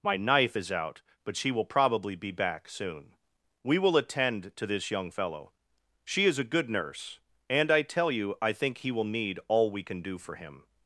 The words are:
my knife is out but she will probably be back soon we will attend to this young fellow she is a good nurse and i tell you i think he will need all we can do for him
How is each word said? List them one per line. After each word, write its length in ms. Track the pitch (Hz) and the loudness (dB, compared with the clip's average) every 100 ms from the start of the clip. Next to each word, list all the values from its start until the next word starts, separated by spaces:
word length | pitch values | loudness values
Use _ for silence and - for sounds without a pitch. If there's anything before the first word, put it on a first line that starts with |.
my 140 | 104 98 | 0 0
knife 400 | 107 139 120 110 | 4 4 4 0
is 160 | 90 | -2
out 300 | 90 80 - _ _ - | -4 -4 -8 _ _ -8
but 100 | - | -4
she 160 | 139 | -2
will 140 | 117 107 | -2 0
probably 500 | 143 135 110 101 92 | 4 4 4 -2 -6
be 160 | 101 | -8
back 380 | 92 92 78 - | -2 -2 -2 -12
soon 460 | - 98 76 69 _ _ _ _ _ | -8 -8 -8 -16 _ _ _ _ _
we 140 | 127 170 | 0 4
will 200 | 190 160 | 6 4
attend 580 | 131 143 127 110 92 - | 2 0 0 -2 -8 -8
to 100 | 104 | -4
this 240 | 101 - | -2 -2
young 220 | 101 92 | -4 -4
fellow 440 | - 92 78 71 _ _ _ _ _ | -4 -4 -4 -14 _ _ _ _ _
she 200 | - - | -4 2
is 120 | 196 139 | 2 2
a 60 | |
good 260 | 117 160 127 | 0 0 0
nurse 500 | 104 76 - - - _ _ _ | -2 -2 -10 -14 -16 _ _ _
and 220 | 135 156 | 0 4
i 100 | 156 | 2
tell 300 | 147 170 170 | 2 0 0
you 240 | 120 101 104 | 0 -2 0
i 140 | 110 | -2
think 240 | 104 139 123 | 0 -2 -2
he 140 | 131 | -4
will 120 | 117 | -2
need 360 | 107 113 104 90 - | -2 -2 -4 -6 2
all 240 | 110 110 | 4 4
we 120 | 101 | 0
can 200 | 92 92 | -6 -8
do 160 | 92 92 | -6 -8
for 160 | - | -10
him 320 | 80 80 69 _ _ | -12 -14 -16 _ _